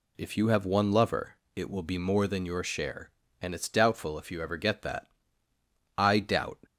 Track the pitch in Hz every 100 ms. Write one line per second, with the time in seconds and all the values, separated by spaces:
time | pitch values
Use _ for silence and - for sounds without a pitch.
0 | _ - - - 110 107 98 98 104 104
1 | 117 60 - _ _ - 90 98 82 90
2 | 90 101 101 98 90 87 92 - 73 -
3 | 69 _ _ _ 90 85 - 110 113 110
4 | 78 76 - 85 80 82 104 104 - 62
5 | _ _ _ _ _ _ _ _ _ -
6 | 101 104 101 85 - - _